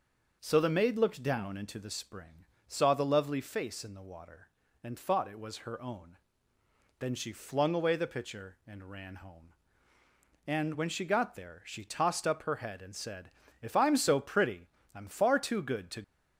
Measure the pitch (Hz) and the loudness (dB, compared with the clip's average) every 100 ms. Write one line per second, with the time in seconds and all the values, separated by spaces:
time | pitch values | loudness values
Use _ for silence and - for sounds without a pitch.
0 | _ _ _ _ - 151 160 165 233 220 | _ _ _ _ 2 4 6 4 2 4
1 | 220 - 131 123 98 98 101 113 104 - | 0 2 -2 -2 -2 -6 -8 -8 -8 -10
2 | - 98 82 80 - _ _ - 143 139 | -10 -14 -14 -20 -20 _ _ 4 4 4
3 | 143 147 143 143 - 220 131 - 104 98 | 4 4 2 -6 -4 -6 -6 -8 -12 -14
4 | 95 85 82 85 - _ _ _ 120 120 | -14 -14 -16 -20 -20 _ _ _ -10 -8
5 | - 190 101 107 110 107 - 113 127 104 | 0 0 0 -8 -10 -10 -8 -8 -8 -10
6 | 82 87 _ _ _ _ _ _ _ _ | -14 -20 _ _ _ _ _ _ _ _
7 | 127 123 113 107 - 131 151 170 165 165 | -6 -4 -6 -10 -4 2 2 4 2 2
8 | 165 127 120 104 95 - - 101 95 98 | -2 -4 -8 -12 -14 -16 -16 -14 -12 -12
9 | 95 95 92 82 82 _ _ _ _ _ | -12 -12 -14 -18 -20 _ _ _ _ _
10 | _ _ _ _ - 156 156 147 165 - | _ _ _ _ -2 0 0 0 -2 -2
11 | 175 208 240 - 87 85 - - 101 - | 2 2 2 -6 -14 -16 -14 -12 -10 2
12 | 170 - 160 156 - 143 117 95 92 104 | 2 4 0 0 -2 -4 -4 -8 -12 -10
13 | 117 95 92 _ - _ 113 202 277 285 | -8 -10 -14 _ -20 _ 0 4 6 6
14 | - 139 - 202 156 90 85 _ _ - | 6 6 4 4 4 0 -14 _ _ -14
15 | - - 220 269 - 226 131 117 90 - | -12 2 4 4 2 -2 0 -2 -4 -12
16 | 101 _ _ | -12 _ _